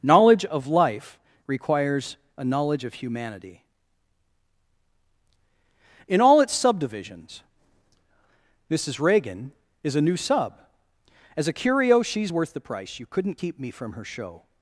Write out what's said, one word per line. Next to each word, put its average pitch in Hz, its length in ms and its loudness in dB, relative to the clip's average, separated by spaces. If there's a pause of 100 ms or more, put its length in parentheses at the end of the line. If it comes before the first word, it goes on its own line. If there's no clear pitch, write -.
"Knowledge 196 420 8
of 139 220 -6
life 151 520 0 (260)
requires 143 720 -4 (200)
a 139 60 -10
knowledge 139 420 -2
of 117 100 -12
humanity 110 680 -12 (2500)
In 196 120 2
all 277 220 8
its 262 120 0
subdivisions. 107 880 -4 (1300)
Missus 151 300 -4
Reagan 135 540 0 (280)
is 143 140 -4
a 147 60 2
new 170 160 2
sub. 170 420 -2 (760)
As 151 100 -2
a 160 60 -4
curio, 247 480 2
she's 214 320 -4
worth 165 220 -4
the 156 60 -10
price. 98 380 -12
You 120 80 -14
couldn't 190 320 -4
keep 170 240 -8
me 127 120 -10
from 110 220 -12
her 107 120 -14
show." 87 380 -12 (180)